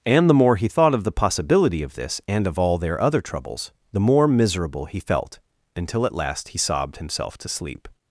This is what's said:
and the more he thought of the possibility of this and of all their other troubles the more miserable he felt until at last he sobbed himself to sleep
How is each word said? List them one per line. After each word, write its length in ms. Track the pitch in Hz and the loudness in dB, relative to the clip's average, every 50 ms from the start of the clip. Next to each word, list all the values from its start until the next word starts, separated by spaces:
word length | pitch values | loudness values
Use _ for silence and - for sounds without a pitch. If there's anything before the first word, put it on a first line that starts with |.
| _ | _
and 240 | 113 123 160 175 170 | 4 4 6 6 6
the 40 | 147 | 6
more 220 | 139 127 123 120 | 8 6 6 4
he 120 | 95 113 | 2 0
thought 260 | 107 - 165 160 156 139 | -2 2 4 4 4 2
of 100 | 113 92 | 0 -2
the 80 | 107 | -4
possibility 720 | - - 110 95 - - 82 73 165 196 185 123 85 80 73 | -2 0 0 0 0 -2 0 2 2 2 2 2 0 -2 -6
of 100 | 65 - | -8 -8
this 260 | - 62 - - - _ | -10 -10 -8 -8 -10 _
and 200 | - 101 107 101 | -4 -2 -2 -2
of 100 | 92 78 | -2 0
all 200 | 92 90 87 87 | 0 0 0 0
their 220 | 85 87 82 85 - | 0 -2 -4 -2 0
other 220 | 113 143 151 139 | 0 0 0 -2
troubles 500 | - - - 69 64 - - - - - _ _ _ _ | -4 -4 -10 -10 -10 -10 -10 -10 -12 -14 _ _ _ _
the 80 | - 98 | -2 0
more 280 | 101 117 135 147 151 | 2 4 4 4 4
miserable 580 | 151 131 117 113 104 85 92 85 76 69 71 71 | 4 4 4 4 2 2 -2 -4 -4 -6 -8 -10
he 140 | 76 - 92 | -8 -10 -10
felt 400 | - - 92 65 - - - _ _ _ _ _ _ _ _ | -4 -2 -2 -2 -2 -6 -18 _ _ _ _ _ _ _ _
until 300 | 87 87 - - 113 120 | -8 -8 -4 -2 -2 -2
at 100 | 123 - | -2 -2
last 340 | 82 76 69 71 - - - | -4 -6 -6 -6 -8 -12 -10
he 80 | - | -6
sobbed 400 | 92 - - 82 69 69 69 - | -4 -4 -2 -2 -4 -4 -6 -10
himself 400 | - 80 76 - - 69 - - - | -14 -12 -10 -8 -8 -8 -10 -10 -14
to 100 | - 87 | -12 -10
sleep 380 | - - 82 71 - - _ - _ _ _ _ | -10 -8 -8 -10 -12 -12 _ -20 _ _ _ _